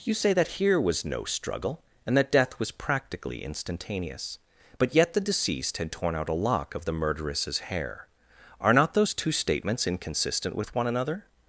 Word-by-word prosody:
"You 230 Hz, -, 0 dB
say 210 Hz, -2 st, +3 dB
that 175 Hz, -3 st, +4 dB
here 195 Hz, -2 st, +5 dB
was 85 Hz, -5 st, +1 dB
no -, -, -4 dB
struggle, -, -, -3 dB, 0.2 s
and 125 Hz, +4 st, +2 dB
that 140 Hz, 0 st, +4 dB
death 130 Hz, -3 st, +4 dB
was -, -, -2 dB
practically -, -, -4 dB
instantaneous, 90 Hz, +4 st, -6 dB, 0.4 s
but 125 Hz, +4 st, +1 dB
yet 165 Hz, +1 st, +6 dB
the 210 Hz, -, +2 dB
deceased 195 Hz, -, 0 dB
had 80 Hz, -1 st, -5 dB
torn 85 Hz, -2 st, -2 dB
out 80 Hz, -1 st, -4 dB
a -, -, 0 dB
lock -, -, 0 dB
of -, -, -8 dB
the 80 Hz, -, -2 dB
murderess's 75 Hz, -2 st, -1 dB
hair. -, -, -6 dB, 0.5 s
Are 110 Hz, +3 st, +6 dB
not 145 Hz, +4 st, +6 dB
those 210 Hz, -1 st, +4 dB
two 160 Hz, -, -1 dB
statements 115 Hz, -5 st, +1 dB
inconsistent 90 Hz, -4 st, -1 dB
with 105 Hz, 0 st, -5 dB
one 120 Hz, -1 st, 0 dB
another?" 150 Hz, -, -2 dB
120 Hz, 185 wpm, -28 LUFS, -, 0.5 s, yet